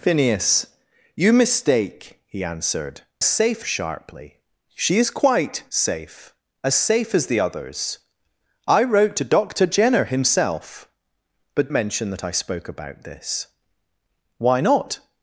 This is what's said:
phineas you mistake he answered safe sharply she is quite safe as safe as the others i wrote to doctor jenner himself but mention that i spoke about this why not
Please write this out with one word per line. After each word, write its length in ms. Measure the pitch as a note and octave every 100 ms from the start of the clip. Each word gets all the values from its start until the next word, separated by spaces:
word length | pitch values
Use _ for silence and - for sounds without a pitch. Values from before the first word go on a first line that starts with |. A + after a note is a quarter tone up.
phineas 640 | F#3 D#3+ B2+ G2+ - - - _ _ _ _
you 160 | - F#3+
mistake 880 | A#3+ A#3 - - B2 F#2+ - - _
he 180 | _ G2+
answered 580 | F2 E2 - E2 D2 - _ _
safe 400 | - - A3 A3
sharply 800 | - - E2+ D2+ - C2 D2 _ _ _ _
she 220 | - - F#3+
is 140 | A#3+
quite 520 | - C#4 A#3 D3 - -
safe 640 | - - E2 D#2 - - _ _ _
as 100 | C3+
safe 400 | - - A3+ A3+
as 140 | F3 -
the 140 | A2+
others 580 | F2+ D#2+ C2 C2+ - - _ _ _ _ _ _
i 200 | - E3+
wrote 320 | B3+ G#3 G#3 G#3
to 80 |
doctor 420 | - D#3 G#3 - F#3
jenner 380 | - A#3 A#3
himself 840 | A2 C3 C3 - B2+ D#2+ - - - _ _ _ _ _ _
but 160 | - C3+
mention 400 | C#3 G#2 - G#2
that 120 | F#2+
i 60 | F2+
spoke 380 | F2 - F2 F2
about 340 | D#2+ D2 -
this 460 | - C#2+ - - - _ _ _ _ _ _ _ _ _
why 220 | A#2+ B2+
not 400 | F3+ C#4+ - - _ _